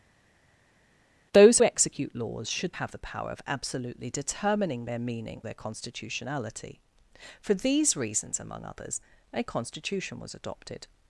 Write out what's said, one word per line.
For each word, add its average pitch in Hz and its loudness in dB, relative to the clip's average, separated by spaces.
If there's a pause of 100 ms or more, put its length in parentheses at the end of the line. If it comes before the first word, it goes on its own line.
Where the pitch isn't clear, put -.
(1300)
Those 208 12
execute - 0
laws 117 -6
should - -4
have - -6
the - -14
power - -8
of - -10
absolutely 127 -6
determining 170 -2
their 120 -4
meaning 117 -6
their 113 -8
constitutionality. 117 -8 (600)
For - 2
these 277 2
reasons, 110 -4
among 107 -12
others, - -10 (320)
a 233 -4
Constitution 151 -6
was 110 -14
adopted. - -14 (240)